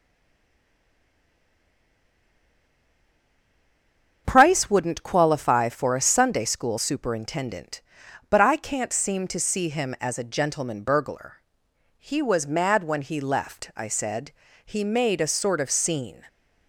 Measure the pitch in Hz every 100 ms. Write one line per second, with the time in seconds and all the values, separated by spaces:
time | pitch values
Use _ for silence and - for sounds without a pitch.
0 | _ _ _ _ _ _ _ _ _ _
1 | _ _ _ _ _ _ _ _ _ _
2 | _ _ _ _ _ _ _ _ _ _
3 | _ _ _ _ _ _ _ _ _ _
4 | _ _ - 262 302 370 - 196 170 156
5 | - 185 165 151 - 120 117 - 127 127
6 | - - 254 156 110 - 123 110 - 139
7 | 127 113 110 - 127 92 64 - _ -
8 | - - _ 208 214 - - 277 240 -
9 | - 190 185 175 - 196 170 147 131 -
10 | 127 120 120 131 147 151 123 104 104 147
11 | 123 80 - - _ _ _ _ _ _
12 | - 294 262 180 139 160 185 214 160 151
13 | 135 156 135 135 - - - - 110 -
14 | 110 110 147 _ _ _ - 214 202 233
15 | 247 175 156 - 208 165 135 - - 156
16 | 117 - - _ _ _